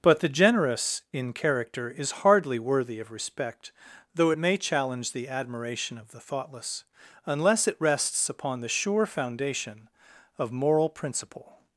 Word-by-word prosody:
But 160 -3 +7
the 170 - +1
generous 180 - +4
in 125 -4 -5
character 120 -5 -1
is 140 +2 -4
hardly 195 -11 +5
worthy 120 -1 -1
of 110 0 -12
respect, 110 - -7 0.4
though 165 -1 +5
it 160 - +2
may 180 +4 +3
challenge 130 -9 -1
the 125 0 -7
admiration 120 -3 -5
of 110 0 -19
the 120 - -18
thoughtless, 135 -3 -7 0.4
unless 185 +10 +3
it - - 0
rests 150 -2 +2
upon 130 -3 -5
the 120 - -8
sure 215 - +2
foundation 120 - -5 0.5
of 125 -2 -3
moral 155 +5 +3
principle. 150 -5 -8
135 Hz, 150 wpm, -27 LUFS, 120-160 Hz, 0.5 s, But